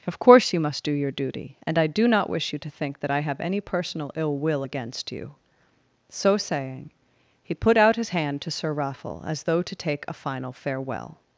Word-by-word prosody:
Of 175 - -6
course 250 -2 +10
you 180 - +1
must 150 -4 -2
do 150 - -1
your 145 -1 -1
duty, 135 0 -7
and 160 - -2
I 160 -1 +5
do 215 +10 +2
not 210 -5 +4
wish 155 - -2
you 150 - -5
to 155 - -10
think 145 -1 -7
that 145 - -3
I 140 - +2
have 145 -2 -4
any 190 +4 -2
personal 175 -6 -5
ill 155 -3 -2
will 145 -1 -1
against 130 -2 -7
you." - - -11 0.7
So 200 +1 +3
saying, 145 -7 -5 0.5
he - - -5
put 225 0 +4
out 220 +1 +8
his 230 -2 -3
hand 150 -5 -2
to 165 - -7
Sir 155 +1 -3
Raffle 140 -3 -6
as 155 -3 -5
though 165 0 +1
to 190 +2 -7
take 150 -5 -4
a 170 - -6
final 130 -4 -7
farewell. 130 -2 -7
150 Hz, 215 wpm, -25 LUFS, 140-175 Hz, 0.7 s, course